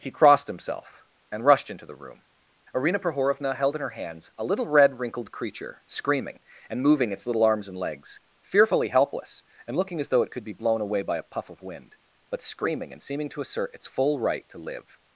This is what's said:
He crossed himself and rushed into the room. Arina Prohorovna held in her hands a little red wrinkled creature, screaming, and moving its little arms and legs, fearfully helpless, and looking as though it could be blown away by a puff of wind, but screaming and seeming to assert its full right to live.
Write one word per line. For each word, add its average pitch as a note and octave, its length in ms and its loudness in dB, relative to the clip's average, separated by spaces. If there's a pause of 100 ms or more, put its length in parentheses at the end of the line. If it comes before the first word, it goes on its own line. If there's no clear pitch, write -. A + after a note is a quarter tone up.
He C#3 80 -8
crossed C#3+ 380 6
himself - 560 -8 (280)
and A2 140 -6
rushed C3+ 240 6
into F#2 160 -12
the D2+ 80 -12
room. C2+ 300 -16 (500)
Arina D#3 240 0
Prohorovna C#3 580 -2
held C#3+ 200 0
in D3 60 -6
her C3 100 -6
hands E2+ 440 -10
a A2 80 -6
little G3+ 220 -2
red C#3+ 320 6
wrinkled A#2+ 340 -6
creature, - 540 -10
screaming, - 540 -4 (320)
and A#2+ 100 -4
moving C3+ 300 4
its G2 160 -8
little A2+ 160 2
arms G#2+ 240 2
and F#2 100 -10
legs, D#2+ 420 -6 (220)
fearfully F#3+ 460 4
helpless, - 560 0 (240)
and B2+ 100 -4
looking F3+ 220 -2
as C#3 100 -4
though B2 140 4
it - 80 -2
could A#2+ 120 -8
be G#2 140 -10
blown A2+ 240 0
away G2+ 220 -2
by F2 140 -2
a - 160 -10
puff G#2+ 180 -8
of E2 100 -18
wind, E2+ 360 -14 (340)
but G2+ 100 -6
screaming B2 500 -4
and C#2 80 -16
seeming D3 300 -6
to - 120 -8
assert A2 340 -4
its - 100 -10
full C#3 340 0
right F2+ 300 -2
to - 80 -18
live. D2+ 400 -12 (180)